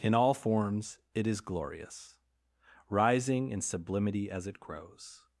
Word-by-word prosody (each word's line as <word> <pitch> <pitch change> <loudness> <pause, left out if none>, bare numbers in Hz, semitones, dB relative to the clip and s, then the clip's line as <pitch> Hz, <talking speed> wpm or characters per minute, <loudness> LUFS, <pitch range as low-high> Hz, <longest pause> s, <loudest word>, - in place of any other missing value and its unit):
In 110 +1 +4
all 125 +4 +7
forms 110 -4 0 0.2
it 110 0 0
is 105 -2 0
glorious, 95 -5 -8 0.7
rising 125 +5 +3
in 100 -2 -4
sublimity 100 +4 -1
as 95 0 -6
it 100 - -10
grows. - - -15
105 Hz, 135 wpm, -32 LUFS, 100-115 Hz, 0.7 s, all